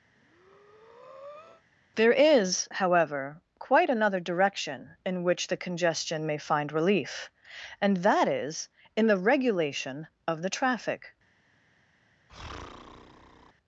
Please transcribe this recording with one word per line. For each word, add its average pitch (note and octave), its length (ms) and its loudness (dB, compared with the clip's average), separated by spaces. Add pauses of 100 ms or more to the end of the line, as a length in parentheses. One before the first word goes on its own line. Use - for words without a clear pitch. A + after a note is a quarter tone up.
(2000)
There A3+ 140 4
is, A#3+ 600 4
however, D3+ 680 0 (200)
quite D#4 320 4
another G#3+ 280 2
direction F3 840 -2
in F3+ 180 -4
which F3 260 0
the F3+ 100 -2
congestion E3 680 -2
may D3+ 120 -2
find D3 340 -2
relief, D#3+ 580 0 (520)
and G3+ 160 2
that A3+ 320 2
is C3+ 400 -6 (260)
in A3 120 4
the G3+ 120 4
"regulation" F3 880 0 (180)
of D#3+ 160 -2
the F#3+ 80 -4
traffic. - 640 -4 (2500)